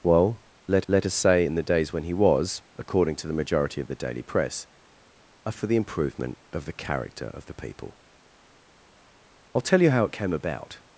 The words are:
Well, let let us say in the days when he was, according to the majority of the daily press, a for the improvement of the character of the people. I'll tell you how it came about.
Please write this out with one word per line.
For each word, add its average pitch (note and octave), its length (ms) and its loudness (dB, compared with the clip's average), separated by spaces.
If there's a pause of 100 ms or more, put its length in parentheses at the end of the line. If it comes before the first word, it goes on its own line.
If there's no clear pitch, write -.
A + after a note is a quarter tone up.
Well, F2 380 4 (260)
let F#2+ 200 2
let G2 200 2
us F2 80 -2
say F2+ 320 4
in D#2 80 -2
the E2 80 0
days D#2+ 300 0
when D#2+ 100 -4
he E2+ 100 -6
was, F2+ 500 2 (140)
according D#2+ 400 0
to - 100 -12
the D#2 60 -4
majority D2+ 480 -2
of C2 80 -8
the C2+ 60 -6
daily A#1+ 280 -6
press, - 440 -4 (800)
a G#2+ 60 -6
for - 160 -6
the A2+ 80 2
improvement C#2 640 -4 (160)
of D2+ 120 -8
the - 80 -10
character B1 600 -6
of - 120 -16
the - 80 -16
people. - 420 -14 (1600)
I'll B2 80 2
tell F#3 200 4
you D#3+ 100 8
how A#2+ 140 4
it - 60 -4
came F#2 220 -2
about. D2 460 -6 (180)